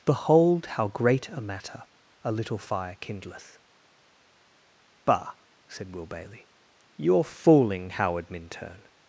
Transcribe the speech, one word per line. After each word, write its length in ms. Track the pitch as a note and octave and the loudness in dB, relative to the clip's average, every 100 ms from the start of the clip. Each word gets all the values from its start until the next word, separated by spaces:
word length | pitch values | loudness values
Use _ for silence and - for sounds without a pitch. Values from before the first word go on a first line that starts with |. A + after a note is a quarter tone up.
"Behold 600 | - C#3 - D#3+ E3+ F3 | 0 0 4 6 6 2
how 220 | - - G#2+ | -4 -4 -4
great 420 | - A#2 C3 - | 2 2 2 -2
a 120 | E3 | -12
matter 420 | G#2 G2 - - - _ _ _ | -10 -10 -12 -16 -20 _ _ _
a 80 | B2 | -6
little 260 | A2 A2 G#2+ | -4 -4 -8
fire 380 | - G2+ F#2 F#2 | -6 -6 -6 -12
kindleth." 560 | - G#2 F#2 - - - _ _ _ _ _ _ _ _ _ _ _ _ _ _ | -12 -12 -12 -18 -20 -20 _ _ _ _ _ _ _ _ _ _ _ _ _ _
"Bah," 300 | - F#2+ E2 - _ _ _ | 0 0 0 -18 _ _ _
said 260 | - G2 | -14 -12
Will 120 | F#2 E2 | -12 -12
Bailey, 420 | E2+ D#2+ - - _ _ _ _ - | -12 -14 -20 -20 _ _ _ _ -4
"you're 280 | D#3 F3+ | 2 2
fooling, 680 | D#3+ - E3+ D#3 A#2 F#2+ F#2 | 0 2 6 8 6 -2 -8
Howard 400 | - F#2+ F2 E2+ | -2 -2 -2 -8
Minturn!" 600 | F2 E2+ - - F#2+ - _ | -14 -14 -16 -16 -16 -20 _